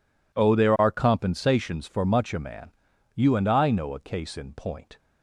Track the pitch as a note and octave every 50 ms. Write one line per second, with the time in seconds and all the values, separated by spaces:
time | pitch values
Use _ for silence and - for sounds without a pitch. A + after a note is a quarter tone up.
0 | _ _ _ _ _ _ _ - G#2+ G#2+ A2+ A2 A2 G#2+ A2 G#2+ G#2+ G#2+ - -
1 | - A#2+ A2+ G#2 - F#2+ E2+ - - C3 C3+ A#2 - - F2+ D#2 - - _ G#2
2 | F#2 F#2+ A2 B2 A#2 - - E2+ C#2+ C2 A1+ G#1+ - E2 _ _ _ _ _ _
3 | _ _ _ - A#2+ C#3 B2+ G#2 G2 G#2 A2+ C3+ D#3 D3 A#2+ F#2 D#2 C#2+ C#2+ D2+
4 | _ - - F2+ D#2+ - - - C#2 C#2 D2 - - G2 D2+ - - _ - _
5 | _ _ _ _